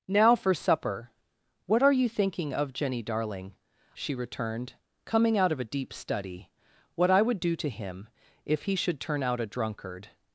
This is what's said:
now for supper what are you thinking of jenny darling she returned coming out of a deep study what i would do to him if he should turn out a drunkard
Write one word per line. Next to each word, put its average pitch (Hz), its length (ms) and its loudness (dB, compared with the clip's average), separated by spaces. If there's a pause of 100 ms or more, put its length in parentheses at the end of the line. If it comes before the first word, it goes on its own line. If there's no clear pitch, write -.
now 214 280 6
for 190 200 2
supper 120 560 0 (560)
what 226 160 2
are 285 100 6
you 254 160 2
thinking 180 460 -2
of 139 180 -2
jenny 127 300 -2
darling 107 500 -4 (420)
she - 220 -6
returned 120 580 -6 (300)
coming 226 340 2
out 180 140 2
of 135 80 -2
a 127 40 -2
deep 135 280 -4
study 95 580 -6 (460)
what 175 140 2
i 190 120 6
would 220 160 0
do 170 160 0
to 156 160 -4
him 101 380 -10 (360)
if 151 200 0
he 196 100 0
should 175 260 -2
turn 147 220 -4
out 123 180 0
a 117 60 0
drunkard 104 600 -6 (260)